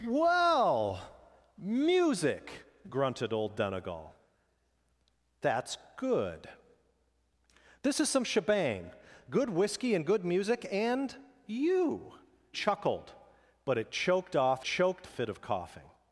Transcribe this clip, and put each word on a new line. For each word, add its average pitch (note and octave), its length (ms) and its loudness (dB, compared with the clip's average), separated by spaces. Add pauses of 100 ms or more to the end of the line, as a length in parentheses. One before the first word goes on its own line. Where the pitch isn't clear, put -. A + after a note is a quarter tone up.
"Well! B3 920 4 (580)
Music!" A#3 1080 0 (240)
grunted B2 440 0
Old G#2+ 220 -2
Donegal. F#2 580 -4 (1300)
"That's B2+ 360 -2 (200)
good. A2 520 -2 (1300)
This C#4 160 0
is D#4 100 2
some C4 140 2
shebang. D3+ 680 0 (380)
Good A3+ 200 0
whiskey G3+ 460 0
and D#3+ 100 0
good F#3 200 0
music F#3+ 460 -2
and A#3+ 440 -2 (300)
you." D4 720 0 (340)
Chuckled, - 640 -2 (500)
but B2+ 140 0
it A2 120 -4
choked F3+ 460 0
off C3 280 2
choked - 460 0
a - 40 -20
fit A#2 240 -6
of G2 120 -10
coughing. E2+ 480 -6 (240)